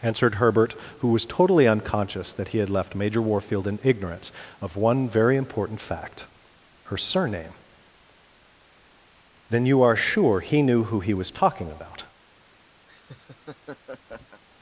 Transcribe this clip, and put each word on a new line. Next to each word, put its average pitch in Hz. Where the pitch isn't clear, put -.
answered 113
Herbert, 113
who 120
was 113
totally 180
unconscious 104
that 98
he -
had 101
left 98
Major 104
Warfield 104
in 101
ignorance 95
of 98
one 117
very 113
important 110
fact, -
her 101
surname. 98
"Then 120
you 135
are 120
sure 110
he 147
knew 120
who 104
he 101
was 92
talking 147
about?" 78